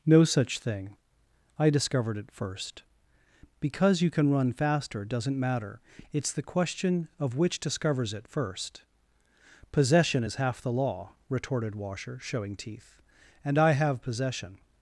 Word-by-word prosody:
"No 160 +1 +10
such 155 -6 +3
thing. 100 -4 -6 0.6
I 155 0 +7
discovered 125 -6 +1
it 105 - -11
first. 95 -1 -8 0.8
Because 180 +5 +3
you 175 - +5
can 150 -2 +3
run 135 -3 +3
faster 145 -6 -1
doesn't 125 +5 -2
matter. 120 -3 -3 0.3
It's 145 -1 -1
the 150 - -4
question 180 0 -1
of 140 -4 -3
which 175 +3 +2
discovers 130 -7 -1
it 105 - -11
first." - - -5 0.9
"Possession 145 -3 +5
is 110 -2 -4
half 130 -2 -2
the 125 - -3
law," 130 +1 -2
retorted 125 -4 -3
Washer, 95 -11 -9
showing 100 -1 -5
teeth. 110 +3 -13 0.5
"And 145 +1 +1
I 160 +1 +8
have 140 -4 +1
possession." 125 -6 -4
130 Hz, 140 wpm, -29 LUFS, 110-150 Hz, 0.9 s, No